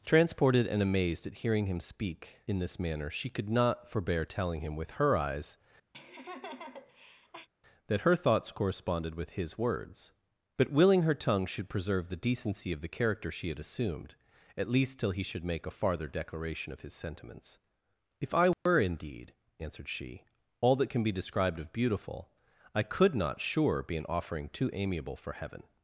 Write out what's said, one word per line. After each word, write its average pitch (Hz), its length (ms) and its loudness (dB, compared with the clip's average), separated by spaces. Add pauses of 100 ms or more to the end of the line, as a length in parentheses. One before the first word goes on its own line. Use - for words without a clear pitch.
Transported 139 600 6
and 104 160 2
amazed 95 460 2
at - 80 -10
hearing 107 320 0
him 90 120 0
speak - 680 -8
in 101 120 0
this 90 200 -4
manner, 78 300 -2
she - 200 -6
could 104 200 -4
not 120 400 2
forbear 85 360 0
telling 87 360 -2
him, 78 140 -4
with 80 160 -6
her 143 240 2
eyes, 73 420 -2 (2250)
that 104 140 -2
her 175 140 6
thoughts 113 360 2
corresponded 85 640 -2
with 82 160 -6
his 85 280 -6
words; 92 520 -4 (460)
but 131 140 2
willing 180 320 6
her 160 100 4
tongue 101 320 2
should 95 240 -8
preserve 92 400 0
the 92 80 -6
decency 104 560 -2
of 73 80 -4
the 85 80 -8
character 104 420 -2
she - 180 -6
had 73 100 -4
assumed, - 560 -4 (420)
at - 100 -2
least 131 320 2
till 104 120 0
he 95 120 -2
should 85 220 -6
make 85 220 -2
a 80 40 -6
farther 85 360 -2
declaration 80 680 -6
of - 80 -12
his 80 140 -12
sentiments; - 640 -12 (600)
'If - 140 -4
I 170 160 4
were, 175 320 2
indeed,' 76 540 -4 (240)
answered 76 280 -10
she, - 380 -10 (360)
'all 127 160 6
that 131 120 0
can 120 140 0
be 110 80 4
described 92 480 0
of 76 120 -10
beautiful, - 600 -2 (420)
I 107 80 2
could 180 340 4
not, 82 260 0
sure, 101 420 2
be 82 140 -4
an 78 120 -4
offering 80 400 -4
too - 240 -2
amiable 82 440 -4
for - 160 -10
Heaven!' - 320 -10 (180)